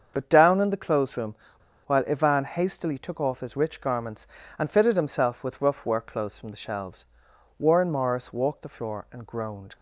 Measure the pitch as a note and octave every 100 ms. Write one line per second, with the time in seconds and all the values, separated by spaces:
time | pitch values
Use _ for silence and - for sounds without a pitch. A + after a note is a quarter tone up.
0 | _ - - A#3+ E3+ F#3+ G3+ G3 - D3+
1 | C3+ - A2 - - _ _ _ - C#3
2 | - C#3 D3+ C#3+ C#3 E3+ F#3 - E3 C#3
3 | - E3 C#3 B2+ B2 C3+ D#3 - C#3 A#2+
4 | A#2 G#2+ - - - - D3+ G#3+ A3 F#3+
5 | D3+ - B2 A#2 C3 - C#3+ C#3 B2 A2+
6 | - A#2 G#2 - A2 G#2+ - G2+ F#2 -
7 | - _ _ _ _ _ D3+ F3 F3+ D3
8 | B2+ B2 - A#2 C3+ D3 D#3 - A2+ G#2
9 | - B2 A2+ A#2 A2 G2+ G2 -